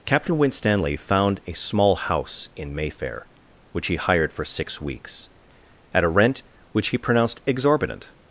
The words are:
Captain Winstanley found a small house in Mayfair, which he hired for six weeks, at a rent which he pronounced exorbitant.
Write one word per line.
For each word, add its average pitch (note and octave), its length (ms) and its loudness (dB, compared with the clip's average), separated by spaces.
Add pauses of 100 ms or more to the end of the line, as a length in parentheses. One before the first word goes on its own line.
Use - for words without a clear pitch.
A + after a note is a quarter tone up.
Captain D#3 320 0
Winstanley G#2 600 2
found G2 480 0
a E2+ 80 -8
small G2+ 420 2
house - 600 -4
in C#2+ 200 -10
Mayfair, C#2+ 520 -8 (440)
which E2+ 160 -4
he F#2 80 0
hired E2 380 2
for D#2+ 100 -8
six - 380 -6
weeks, - 480 -10 (640)
at F2+ 100 4
a E2+ 60 2
rent G#2 340 4 (280)
which G#2+ 180 -2
he B2 80 -2
pronounced A#2 480 0
exorbitant. B2+ 640 0 (200)